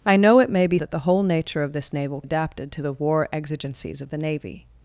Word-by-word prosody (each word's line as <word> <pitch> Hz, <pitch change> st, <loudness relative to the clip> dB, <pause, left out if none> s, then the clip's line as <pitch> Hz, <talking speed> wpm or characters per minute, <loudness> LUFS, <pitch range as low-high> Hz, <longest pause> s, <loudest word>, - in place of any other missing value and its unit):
I 200 Hz, -2 st, +6 dB
know 215 Hz, +5 st, +8 dB
it 255 Hz, -, +5 dB
may 185 Hz, -5 st, +3 dB
be 180 Hz, 0 st, +2 dB
that 150 Hz, -, -7 dB
the -, -, -3 dB
whole 180 Hz, +5 st, +2 dB
nature 160 Hz, -4 st, 0 dB
of 145 Hz, 0 st, -3 dB
this 145 Hz, -1 st, -5 dB
naval 140 Hz, -1 st, -4 dB
adapted 155 Hz, 0 st, -4 dB
to 150 Hz, -, -8 dB
the 145 Hz, -1 st, -3 dB
war 150 Hz, +2 st, 0 dB
exigencies 145 Hz, -3 st, -6 dB
of 140 Hz, -, -15 dB
the 155 Hz, -, -7 dB
Navy. 150 Hz, -, -6 dB
155 Hz, 250 wpm, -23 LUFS, 145-180 Hz, -, know